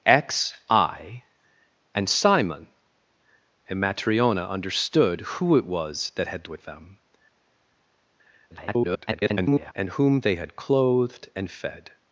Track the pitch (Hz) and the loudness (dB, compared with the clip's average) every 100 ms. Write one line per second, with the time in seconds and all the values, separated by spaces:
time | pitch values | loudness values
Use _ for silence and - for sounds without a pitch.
0 | - 135 147 - - - - 110 82 76 | 6 4 4 -6 -6 -8 2 4 4 -2
1 | 80 120 _ _ _ _ _ _ _ 104 | -14 -16 _ _ _ _ _ _ _ -4
2 | 98 - - 190 95 73 - _ _ _ | -2 2 4 4 0 -4 -14 _ _ _
3 | _ _ _ _ _ _ - 95 98 101 | _ _ _ _ _ _ -8 -2 -2 0
4 | 113 110 120 98 92 95 92 - - 160 | 0 2 4 2 -2 -6 -4 -4 0 2
5 | 110 87 - - 175 147 87 90 78 76 | 2 0 -6 -4 4 4 2 -4 -4 -6
6 | - - 87 87 82 80 - 76 82 98 | -8 -4 -6 -6 -12 -14 -14 -16 -18 -20
7 | _ _ _ _ _ _ _ _ _ _ | _ _ _ _ _ _ _ _ _ _
8 | _ _ _ _ _ 85 - 120 104 90 | _ _ _ _ _ -12 -4 -2 0 -2
9 | - - 104 101 90 143 - - 95 - | -6 -4 -2 0 2 0 -2 -8 -6 0
10 | 139 139 107 87 78 - - 139 127 123 | 2 4 2 -2 -6 -12 0 2 4 2
11 | 123 - - - 92 - 76 80 82 _ | 0 -6 -12 -8 -8 -8 -12 -12 -20 _
12 | _ | _